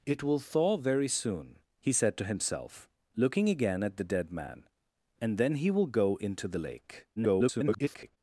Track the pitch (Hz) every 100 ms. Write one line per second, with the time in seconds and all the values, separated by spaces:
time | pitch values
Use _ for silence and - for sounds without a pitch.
0 | - 139 143 147 - 156 175 208 131 135
1 | 139 - 120 90 64 - _ _ - 120
2 | 110 - 101 98 - 69 60 - - _
3 | _ - 127 190 208 160 110 92 104 98
4 | 90 95 82 85 69 60 - _ _ _
5 | _ _ 113 101 127 147 180 196 170 113
6 | 98 101 101 95 95 87 73 60 - -
7 | - 107 113 95 120 117 107 104 143 -
8 | - _